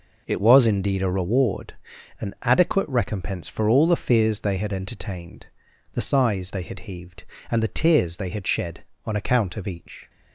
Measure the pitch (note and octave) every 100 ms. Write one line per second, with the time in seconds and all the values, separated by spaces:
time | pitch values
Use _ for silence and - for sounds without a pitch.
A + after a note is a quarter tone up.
0 | _ _ - F#2+ G#2+ C3+ A#2 G2+ G2 F#2+
1 | F#2 F#2+ F2+ B2 A#2+ F2 - - - -
2 | - - C3 - A#2+ C3 - G3 - B2+
3 | G#2 G2+ - F#2 - - G#2+ B2 E3 F3
4 | - A#2 A2 G#2 G#2 F#2 G#2 F#2+ F#2+ -
5 | - F2+ E2+ - - _ _ _ _ -
6 | - C3+ B2 G2 F#2 G2 F2 F#2 - F2+
7 | F2 - - - - A2+ A2 - E3 D3+
8 | E2+ - F#2+ G2+ - - F2 E2 - -
9 | - G#2 - B2+ G2 - F#2+ E2+ - -
10 | - _ _